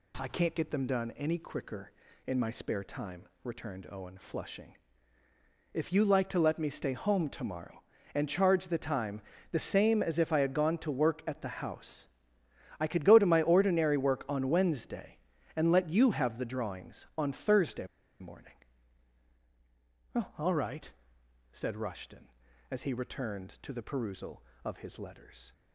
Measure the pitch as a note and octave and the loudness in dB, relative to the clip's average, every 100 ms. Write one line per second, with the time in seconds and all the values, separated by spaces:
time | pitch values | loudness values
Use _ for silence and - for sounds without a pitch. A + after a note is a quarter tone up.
0 | _ - C3 - E3+ - D#3 C#3 C3 B2+ | _ -10 -8 0 0 0 -4 -2 -2 -2
1 | A#2 - C#3+ E3 - C#3 - G2+ G2 _ | -4 -6 -4 -4 -4 -10 -8 -10 -10 _
2 | - - - C3 A2+ - - G#2 G2 - | -20 -14 -4 -2 -2 -4 -4 -4 -4 -8
3 | G2+ F2+ G2 _ B2+ - A2+ F#2+ G2 G2 | -8 -10 -16 _ -10 -8 -8 -10 -10 -10
4 | F#2 F#2+ - A2+ F2 - D#2 - _ _ | -10 -14 -8 -8 -8 -12 -16 -20 _ _
5 | _ _ _ _ _ _ _ F#3 - F#3+ | _ _ _ _ _ _ _ -6 0 2
6 | G#3+ F#3+ F#3+ F#3 D#3 D#3 D3+ - C#3+ B2+ | 4 4 2 2 2 2 -4 -2 -4 -2
7 | G3+ G3 D3+ - A#2+ F2 - - _ _ | 0 0 0 -4 -6 -6 -12 -20 _ _
8 | - C#3+ D3 - F#3+ F#3+ - E3 - C#3 | -8 -4 -2 2 4 4 0 -4 -2 -2
9 | G#2+ G#2 - - - E3 - G3 G#3+ A3 | -2 -6 -12 -20 -4 -2 2 4 4 4
10 | E3+ D3+ D#3+ D3+ C#3 C3+ D3+ E3 D#3+ C3 | 2 0 2 2 2 2 0 0 -2 2
11 | D#3 D#3 - D3 B2 - B2+ - - - | 2 2 -8 -8 -10 -6 -8 -8 -12 -14
12 | - _ _ _ _ _ - - D#3 F3 | -16 _ _ _ _ _ -20 -6 -2 2
13 | - A3 G3 E3 E3 F3+ G3 E3+ D#3 C#3+ | 10 10 10 6 8 6 6 2 2 2
14 | C3+ C3 - C#3 C3 E3+ F#3+ C3+ - F#2 | 2 0 -2 -2 2 2 2 0 -6 -12
15 | - - _ _ _ - E3 F3 F3 F3+ | -12 -20 _ _ _ 0 4 4 4 4
16 | B3+ C#3 B2+ A2+ A#2+ B2+ A2 F#2 G2 - | 4 4 -2 -2 -4 -2 -4 -6 -12 -18
17 | - - C#3+ C3+ - G#3 D#3 - F#2+ _ | -10 -4 -4 -2 4 4 4 -4 -10 _
18 | _ _ - F2+ - - _ _ _ _ | _ _ -14 -14 -18 -20 _ _ _ _
19 | _ _ _ _ _ _ _ _ _ _ | _ _ _ _ _ _ _ _ _ _
20 | _ A#3+ G3 - D#3+ E3 A2 D3 - _ | _ -6 -6 -4 -2 0 -2 -6 -14 _
21 | _ _ _ _ _ - B2 G#2+ G#2 - | _ _ _ _ _ -6 -4 -2 -6 -6
22 | - - - _ _ _ _ B2+ D3 A#2+ | -16 -18 -20 _ _ _ _ -6 -4 -4
23 | B2+ - A#2+ G2+ F#2+ - - A#2+ - C#3 | -6 -6 -6 -6 -10 -14 -10 -10 -6 -4
24 | A2 F#2+ F2+ D2 - _ A#2 - F#2 - | -4 -6 -10 -12 -20 _ -10 -8 -12 -10
25 | F#2+ F#2+ - - - _ _ | -12 -14 -18 -16 -16 _ _